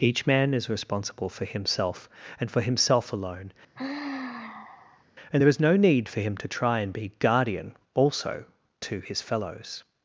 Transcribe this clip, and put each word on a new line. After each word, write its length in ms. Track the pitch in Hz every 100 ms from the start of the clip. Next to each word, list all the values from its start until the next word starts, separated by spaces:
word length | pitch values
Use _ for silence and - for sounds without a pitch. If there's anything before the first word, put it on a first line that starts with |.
Each 240 | 120 120
man 300 | - 135 139
is 120 | 131 110
responsible 600 | 107 - 104 104 - 95
for 160 | -
himself 640 | 101 104 101 - 92 - - - - -
and 100 | 120
for 120 | 127
himself 520 | 113 127 - 123 -
alone, 380 | 107 92 90 98 _ - - 269 294 285 269 254 240 226 - 214 - - _ _ - -
and 120 | 143
there 80 | 139
is 100 | 139
no 160 | 156
need 320 | 196 202 131 110
for 140 | -
him 160 | 104 98
to 100 | -
try 320 | - 120 117
and 140 | 101
be 180 | 98 104 _
guardian 560 | - 120 120 90 98 - _
also 520 | - 143 - - - - _ _ _
to 220 | - 98
his 200 | - 101
fellows. 640 | - 113 92 - - - _ _